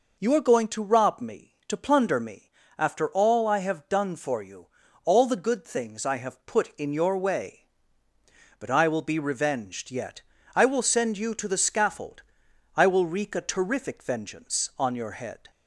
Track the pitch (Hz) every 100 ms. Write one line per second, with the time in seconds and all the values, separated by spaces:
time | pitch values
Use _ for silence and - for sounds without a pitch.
0 | _ _ 208 302 - 233 220 - 202 226
1 | 202 - 117 98 - _ - 208 - 285
2 | 220 131 113 98 _ _ _ - 151 -
3 | 156 190 214 233 220 208 190 170 _ 196
4 | 202 160 - 120 95 95 - _ _ _
5 | - 202 254 233 214 240 - 143 113 107
6 | 139 131 127 - - 226 - - 143 147
7 | 175 190 190 156 95 _ _ _ _ _
8 | _ _ _ _ - _ - 139 165 156
9 | 151 156 143 123 147 135 98 - - 123
10 | 98 - _ _ _ - 247 269 - 233
11 | 233 196 226 214 202 185 - - 208 -
12 | 82 - _ _ _ _ _ - 190 185
13 | 170 185 208 180 170 190 185 262 - -
14 | - 120 101 82 - - - - 131 123
15 | 110 101 113 90 - _